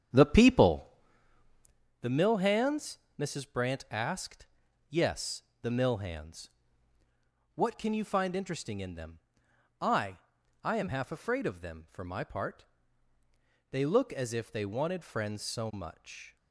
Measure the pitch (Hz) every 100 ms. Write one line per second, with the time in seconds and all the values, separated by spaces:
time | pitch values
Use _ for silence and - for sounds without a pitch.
0 | _ 120 147 - 247 - 98 73 - _
1 | _ _ _ _ _ _ _ _ _ _
2 | 123 135 196 226 196 208 269 294 - -
3 | _ - 147 143 131 123 123 135 - 110
4 | 123 185 - - - _ _ _ _ 156
5 | 135 78 - - _ _ 120 120 127 110
6 | 98 80 78 - - _ _ _ _ _
7 | _ _ _ _ _ - 220 - 220 214
8 | 208 196 190 180 190 165 - 101 92 85
9 | 80 82 _ _ _ _ _ _ 190 214
10 | 101 90 _ _ _ _ 160 220 175 135
11 | 135 160 - 254 202 87 87 80 80 -
12 | 90 95 123 101 131 - _ _ _ _
13 | _ _ _ _ _ _ _ 135 143 226
14 | 269 - 120 117 - 110 101 113 160 185
15 | - 113 107 104 - - 110 104 82 -
16 | - - - _ _